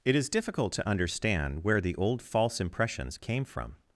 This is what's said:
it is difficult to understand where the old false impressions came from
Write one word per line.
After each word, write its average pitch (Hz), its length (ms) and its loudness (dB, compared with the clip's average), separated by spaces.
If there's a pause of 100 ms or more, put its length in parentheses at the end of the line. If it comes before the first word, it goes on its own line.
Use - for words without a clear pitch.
it 131 120 4
is 143 140 2
difficult 208 440 0
to - 160 -2
understand 85 720 0
where 104 160 4
the 90 140 0
old 117 300 0
false 113 360 0
impressions 90 600 -2
came 127 260 -4
from - 300 -10 (200)